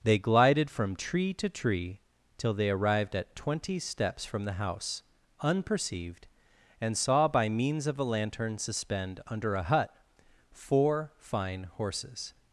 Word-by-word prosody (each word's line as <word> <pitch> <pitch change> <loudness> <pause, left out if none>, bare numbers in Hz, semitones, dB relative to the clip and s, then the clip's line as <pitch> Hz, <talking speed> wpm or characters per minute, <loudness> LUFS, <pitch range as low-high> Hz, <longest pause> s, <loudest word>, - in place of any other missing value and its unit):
They 110 -3 +6
glided 125 +8 +7
from 105 -8 -2
tree 180 - -1
to 210 +3 -2
tree 95 - -2 0.4
till 115 - 0
they 105 0 +1
arrived 105 +1 +2
at 95 - -4
twenty 160 +5 -3
steps - - -3
from 105 -2 -5
the 100 - -3
house 95 -2 -4 0.4
unperceived 150 - -1 0.5
and 110 -1 -1
saw 145 +4 +6
by 125 -8 +3
means 140 +7 0
of 145 -2 -1
a - - +1
lantern 110 -2 -2
suspend 100 -4 -3
under 110 -2 -2
a 95 - -1
hut, - - +3 0.6
four 150 +2 +2
fine 95 -9 -5
horses. 110 +5 -5
110 Hz, 145 wpm, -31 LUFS, 100-145 Hz, 0.6 s, glided